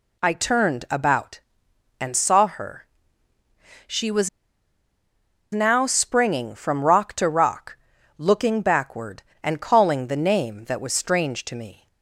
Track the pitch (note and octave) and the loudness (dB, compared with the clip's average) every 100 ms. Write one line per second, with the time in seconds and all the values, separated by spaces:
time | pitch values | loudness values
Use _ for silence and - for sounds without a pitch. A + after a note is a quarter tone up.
0 | _ _ F3+ E3+ - A#3+ G3+ B2 - C#3 | _ _ -2 -2 -2 2 2 -2 -6 -2
1 | C#3+ B2+ - - _ _ _ _ _ _ | 0 0 -2 -20 _ _ _ _ _ _
2 | C3 B2 - F#3+ G#3 - - - _ _ | -6 -4 2 4 4 -2 -14 -14 _ _
3 | _ _ _ _ _ _ _ - _ - | _ _ _ _ _ _ _ -20 _ -6
4 | A3 G#3 F#3 _ _ _ _ _ _ _ | -2 0 -2 _ _ _ _ _ _ _
5 | _ _ _ _ _ G#3+ G#3+ A#3+ C4 - | _ _ _ _ _ -2 0 2 2 0
6 | - A#3+ A#3+ C#3 A#2 G#2+ - C#3+ C#3+ F#3 | 2 2 2 0 -6 -8 -4 0 4 4
7 | G3+ - F3 D#3+ D3+ F#2 - - _ _ | 2 -2 0 2 0 0 -18 -20 _ _
8 | _ - D#3+ G3+ A#3 A3 F#3+ D#3+ C3+ A2+ | _ -6 0 2 2 0 2 0 0 -10
9 | A2 F#2+ _ _ D3+ D#3 - A#3 F#3+ C#3 | -10 -12 _ _ -6 -4 4 4 4 0
10 | B2 C#3+ F3 G#3 A#2+ G#2 A#2 B2+ C3 - | -2 -2 0 0 -2 -10 -8 -6 -4 -6
11 | - F3+ D3+ A#2+ - A#2+ A2 F#2 _ _ | -2 -2 0 -6 -10 -12 -12 -18 _ _